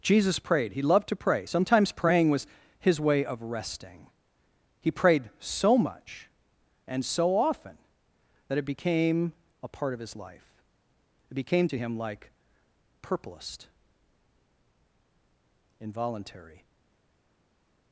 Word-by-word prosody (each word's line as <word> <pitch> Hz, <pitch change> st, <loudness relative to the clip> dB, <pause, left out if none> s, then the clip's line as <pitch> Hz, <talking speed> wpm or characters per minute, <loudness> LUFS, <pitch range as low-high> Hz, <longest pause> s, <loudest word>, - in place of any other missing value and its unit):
Jesus 195 Hz, -4 st, +4 dB
prayed. 165 Hz, -4 st, 0 dB
He 135 Hz, -, -4 dB
loved 180 Hz, +9 st, +4 dB
to 210 Hz, -, -1 dB
pray. -, -, 0 dB
Sometimes 195 Hz, +3 st, +4 dB
praying 170 Hz, -2 st, +4 dB
was 140 Hz, -2 st, 0 dB, 0.3 s
His 180 Hz, -5 st, +3 dB
way 145 Hz, -2 st, +3 dB
of 125 Hz, -5 st, -8 dB
resting. 115 Hz, -1 st, -9 dB, 0.7 s
He 160 Hz, -, 0 dB
prayed 155 Hz, -, +3 dB
so -, -, +3 dB
much -, -, -3 dB, 0.6 s
and 130 Hz, 0 st, -4 dB
so 175 Hz, +8 st, +1 dB
often 315 Hz, +8 st, -1 dB, 0.7 s
that 135 Hz, -, -2 dB
it 145 Hz, -, -2 dB
became 165 Hz, +2 st, 0 dB, 0.3 s
a -, -, -10 dB
part 140 Hz, -3 st, -5 dB
of 120 Hz, -, -11 dB
His 110 Hz, -2 st, -11 dB
life. 100 Hz, -3 st, -18 dB, 0.7 s
It -, -, -16 dB
became 175 Hz, +7 st, +1 dB
to 135 Hz, -, -5 dB
Him 115 Hz, -2 st, -5 dB
like 110 Hz, -3 st, -9 dB, 0.7 s
purplest -, -, -8 dB, 2.1 s
involuntary. 105 Hz, -7 st, -9 dB
145 Hz, 115 wpm, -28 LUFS, 115-175 Hz, 2.1 s, Jesus